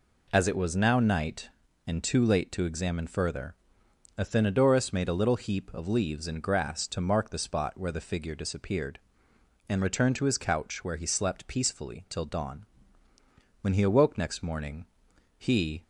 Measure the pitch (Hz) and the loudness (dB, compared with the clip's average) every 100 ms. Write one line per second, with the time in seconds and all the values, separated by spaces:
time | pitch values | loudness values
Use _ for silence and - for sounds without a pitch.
0 | _ _ _ 98 92 95 90 87 110 123 | _ _ _ 4 4 0 0 4 4 6
1 | 110 90 78 - - _ _ _ - 82 | 4 2 0 -6 -18 _ _ _ -6 -4
2 | - 131 117 98 - - 87 80 90 85 | 0 2 4 4 2 -4 -4 -2 -2 -2
3 | 82 - 87 73 71 - _ _ _ _ | -4 -2 -2 -2 -10 -14 _ _ _ _
4 | _ - 98 117 104 98 135 131 - 95 | _ -6 0 2 2 4 4 4 2 -2
5 | 90 87 113 120 - 95 - - 82 117 | 0 2 2 0 0 -4 -4 -8 -2 0
6 | 85 76 82 80 98 98 73 73 - - | 0 -4 -6 -6 0 0 0 -6 -6 -4
7 | 90 104 - 82 - 80 76 - 90 80 | 0 0 0 -8 -4 -4 -4 -4 -6 -6
8 | - 87 78 76 78 80 - 92 69 - | -6 -6 -6 -8 -8 -10 -4 -4 -4 -10
9 | _ _ _ _ _ _ - 98 95 - | _ _ _ _ _ _ -4 0 0 2
10 | 127 127 139 127 - 80 - - 90 80 | 2 2 0 0 0 -2 -2 -8 -6 -6
11 | 82 - 95 - - 127 127 - 67 58 | -4 0 0 -2 -6 -2 -2 -4 -12 -12
12 | - - 78 85 71 73 - _ _ _ | -10 -8 -4 -4 -6 -10 -18 _ _ _
13 | _ _ _ _ _ _ 98 95 101 113 | _ _ _ _ _ _ 0 4 6 6
14 | 151 - 82 - 85 78 73 76 - _ | 4 2 -4 -4 -4 -4 -6 -10 -16 _
15 | _ _ _ _ - 120 80 78 | _ _ _ _ 0 2 2 -2